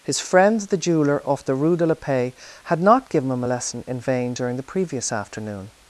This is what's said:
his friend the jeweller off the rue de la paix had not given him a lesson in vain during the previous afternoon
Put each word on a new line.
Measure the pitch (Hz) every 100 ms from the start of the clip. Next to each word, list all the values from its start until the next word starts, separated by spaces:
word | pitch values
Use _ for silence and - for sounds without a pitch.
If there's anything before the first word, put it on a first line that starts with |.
his | - 139
friend | - 185 202 226
the | 202 190
jeweller | 175 160 143 143 -
off | 139
the | -
rue | 135 156
de | 175
la | 165
paix | 156 - 131 123 - - -
had | - 160
not | 190 247 -
given | 160 131
him | 127
a | 123
lesson | 123 - 120 113
in | 127
vain | 120 127 123
during | 123 123 127
the |
previous | 131 190 180 131 -
afternoon | 113 101 - 107 101 98 _